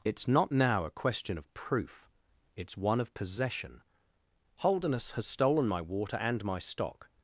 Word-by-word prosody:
"It's 110 - -1
not 140 +3 +5
now 125 - +4
a 75 - -8
question - - -2
of - - -14
proof. - - -4 0.5
It's 90 +2 -7
one 105 +5 +2
of 120 - -6
possession. 105 +5 -3 0.8
Holderness 175 -9 +1
has 115 - -1
stolen 135 0 +4
my 90 -4 0
water 100 +5 -4
and 115 -1 0
my 95 -3 -2
stock." - - -5
115 Hz, 155 wpm, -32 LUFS, 100-130 Hz, 0.8 s, not